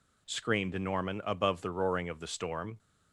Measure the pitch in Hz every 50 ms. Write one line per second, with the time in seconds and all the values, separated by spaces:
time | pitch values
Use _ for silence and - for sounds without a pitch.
0 | _ _ _ _ _ - - - - 120 110 104 95 92 90 95 95 95 95 95
1 | 92 92 95 104 - 101 101 90 101 98 92 87 - 95 85 92 95 95 90 90
2 | 87 85 82 76 82 - - - 92 85 82 80 87 107 113 113 _ _ _ _
3 | _ _